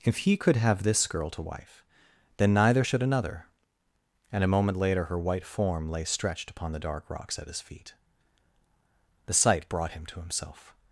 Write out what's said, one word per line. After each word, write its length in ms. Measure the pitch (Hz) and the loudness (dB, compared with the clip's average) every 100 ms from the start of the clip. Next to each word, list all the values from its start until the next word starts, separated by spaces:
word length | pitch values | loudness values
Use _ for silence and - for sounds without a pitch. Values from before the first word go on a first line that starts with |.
If 160 | - - | 2 2
he 160 | 190 | 2
could 200 | 202 - | 4 4
have 280 | 123 113 98 | 4 2 2
this 220 | 107 110 - | 2 0 0
girl 220 | 82 78 | -2 -6
to 100 | - | -6
wife, 420 | 80 78 - - _ _ _ _ _ - | -10 -10 -16 -20 _ _ _ _ _ 2
then 160 | 101 | 4
neither 300 | 104 110 127 | 6 6 4
should 220 | 123 131 | 2 0
another, 440 | 127 135 80 80 - _ _ _ _ _ _ _ _ | 0 0 -4 -10 -16 _ _ _ _ _ _ _ _
and 120 | 101 | 0
a 40 | 95 | 2
moment 300 | 98 101 92 | 4 2 2
later 280 | 95 92 | 0 0
her 140 | 82 87 | -2 -4
white 260 | 87 92 | -2 -4
form 440 | - - 98 85 78 | -4 -2 -2 -2 -4
lay 160 | 82 | -6
stretched 440 | 80 - 101 92 - | -4 -4 -4 -6 -12
upon 220 | - 82 | -8 -6
the 80 | 78 | -6
dark 320 | 78 76 - | -6 -8 -10
rocks 300 | 80 - - | -12 -10 -10
at 80 | - | -10
his 140 | - | -12
feet. 340 | - - - _ _ _ _ _ _ _ _ _ _ _ _ _ - | -14 -20 -20 _ _ _ _ _ _ _ _ _ _ _ _ _ -2
The 80 | |
sight 340 | 87 117 87 - | 2 4 2 0
brought 240 | 87 82 | -4 -4
him 140 | 80 78 | -6 -12
to 120 | - | -12
himself. 560 | 85 - 78 - - _ _ | -8 -8 -10 -16 -20 _ _